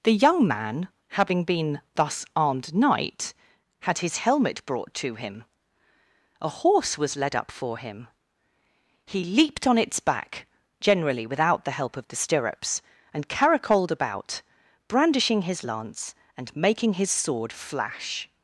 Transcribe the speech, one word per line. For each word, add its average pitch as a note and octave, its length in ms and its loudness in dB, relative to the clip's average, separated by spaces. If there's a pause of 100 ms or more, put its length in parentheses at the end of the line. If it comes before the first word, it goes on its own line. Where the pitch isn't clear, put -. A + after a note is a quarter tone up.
"The A3+ 100 6
young B3 340 6
man, A2+ 400 -2 (220)
having F#3 340 0
been D#3+ 380 0 (120)
thus - 320 0 (100)
armed C#3+ 380 0
knight, - 640 0 (460)
had - 180 -2
his E3+ 180 -4
helmet B3 480 2
brought B2 300 -4
to B2+ 180 -4
him; G#2 300 -12 (1000)
a D#3 80 -4
horse - 480 2
was C#3+ 180 -2
led C#3 200 -2
up - 160 -2
for A#2+ 260 -6
him; A2+ 320 -14 (960)
he F#3 220 -4
leaped C4 420 2
on A#3+ 100 6
its - 220 0
back, - 460 -4 (340)
generally D3 460 2
without C#3 400 0
the C3 100 -4
help C3+ 220 -6
of B2 100 -14
the - 80 -14
stirrups, - 640 -2 (320)
and D3+ 160 -6
caracoled A3 640 2
about, A2+ 480 -6 (480)
brandishing B3+ 540 2
his F3 220 -6
lance A2 500 -8 (240)
and B2+ 180 -12
making G#3 380 2
his F#3+ 160 -2
sword A2+ 420 -4
flash. - 800 -8 (140)